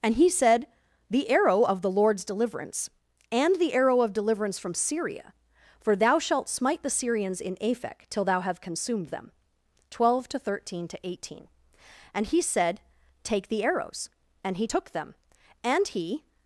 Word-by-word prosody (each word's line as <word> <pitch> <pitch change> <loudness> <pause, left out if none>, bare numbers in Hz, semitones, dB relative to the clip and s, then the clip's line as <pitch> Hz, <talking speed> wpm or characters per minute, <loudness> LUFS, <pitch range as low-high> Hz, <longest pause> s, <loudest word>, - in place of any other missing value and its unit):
And 225 0 +3
he 335 +7 +7
said, 250 -6 +5 0.4
The 260 0 0
arrow 320 +10 +6
of 195 -1 +1
the 195 - 0
LORD's 205 -1 +3
deliverance, 220 +3 -3 0.4
and 325 +10 +3
the 335 -7 +2
arrow 255 -1 +5
of 225 -4 0
deliverance 215 -2 -1
from 180 -3 -7
Syria: 345 - -2 0.5
for 215 -3 +3
thou 240 +10 +5
shalt 315 -4 -1
smite 270 +6 0
the 280 - -3
Syrians 215 -7 0
in 185 0 -6
Aphek, 235 +5 -5
till 205 -3 -1
thou 185 -1 +2
have 180 -1 -4
consumed 185 +2 -4
them. - - -11 0.6
Twelve 245 +2 +2
to 275 - -4
thirteen 200 -5 -6
to - - -12
eighteen 180 0 -10 0.7
And 205 +1 -2
he 335 +2 +3
said, 185 - +1 0.4
Take 205 -3 -2
the 220 -1 -2
arrows. 330 - -2 0.3
And 190 -1 -4
he 225 +1 -1
took 345 +10 -2
them. - - -8 0.5
And 320 +12 +2
he 210 - -6
225 Hz, 170 wpm, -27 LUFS, 195-270 Hz, 0.7 s, he